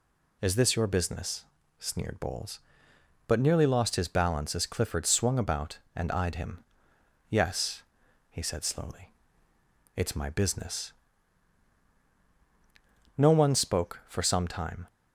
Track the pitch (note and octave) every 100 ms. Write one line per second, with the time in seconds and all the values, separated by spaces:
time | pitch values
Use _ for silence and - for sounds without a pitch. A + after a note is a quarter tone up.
0 | _ _ _ _ G2 G2+ B2 - G#2+ F#2+
1 | E2+ E2 F2 - - _ _ _ - -
2 | - - - B1+ - - _ _ _ _
3 | _ _ - A2+ C3+ E3 D3 B2 A2+ -
4 | F2 F#2 F2 D#2 D2+ E2+ - - A2+ E2+
5 | - - A#2 C3 G2+ D2+ D2+ - _ -
6 | E2+ - F2 D#2+ - F2 _ _ _ _
7 | _ _ _ G#2+ F2 - - - _ _
8 | _ _ _ - D#2+ D#2 - - D2 -
9 | - _ _ _ _ _ _ _ _ -
10 | F2 - C#2 E2+ G2 - - - - _
11 | _ _ _ _ _ _ _ _ _ _
12 | _ _ _ _ _ _ _ - _ _
13 | _ - C#3+ D#3+ C#3+ C3 - F#2 F2 -
14 | - - - F#2 F2 - E2 E2+ F2 _
15 | _